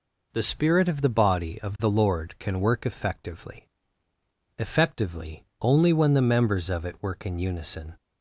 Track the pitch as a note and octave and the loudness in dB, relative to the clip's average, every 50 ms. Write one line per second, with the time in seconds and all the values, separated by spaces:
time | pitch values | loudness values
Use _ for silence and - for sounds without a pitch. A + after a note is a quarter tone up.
0 | _ _ _ _ _ _ _ A2+ A2+ - - - D3 D#3 E3+ F3+ F#3 F3+ D#3+ C#3+ | _ _ _ _ _ _ _ 0 0 0 0 0 0 2 4 2 2 2 0 0
1 | C#3 C3 A2 A2+ G#2+ G2 F#2 F2 E2+ D#2+ E2 - - G2+ G#2 - A2+ G#2+ G#2 A2 | -2 0 2 4 4 4 2 0 -2 -6 -8 -6 -6 -8 -4 -2 0 2 2 4
2 | G#2+ G2+ F2+ E2 D#2+ E2+ - _ - G#2 F#2+ F#2 F#2+ A2 A#2+ - - - - - | 2 2 2 -2 -4 -10 -14 _ -6 -4 -2 0 0 0 0 0 -4 -6 -6 -4
3 | - G2 F2 - - F2 E2 - - - - - _ _ _ _ _ _ _ _ | -6 -6 -6 -6 -10 -12 -12 -12 -14 -16 -16 -18 _ _ _ _ _ _ _ _
4 | _ _ _ _ _ _ _ _ _ _ _ - A2+ - - - E3 D#3 _ - | _ _ _ _ _ _ _ _ _ _ _ -8 -8 -2 2 0 0 0 _ -4
5 | A2 F2+ E2+ E2+ D#2+ D#2+ D#2+ - _ _ _ _ - A#2 C3+ D#3 E3 F3 E3 D#3 | -4 -4 -4 -8 -10 -10 -12 -14 _ _ _ _ 2 4 4 6 6 4 4 4
6 | D#3 D3 C#3+ C#3 B2+ A#2+ A#2+ A#2+ A#2+ G#2+ G2+ F#2 E2+ F#2 F#2 E2+ E2+ F2+ - - | 4 4 4 4 4 4 4 2 2 2 0 -2 -2 -2 -4 -4 -4 -8 -8 -6
7 | - G2 F2+ _ - F#2+ F2+ E2+ F#2 F#2 F2+ E2+ D#2+ - - - D#2+ D#2+ E2 _ | -6 -6 -6 _ -6 -6 -4 -2 -2 -2 -2 -4 -4 -6 -6 -6 -8 -12 -16 _
8 | _ _ _ _ | _ _ _ _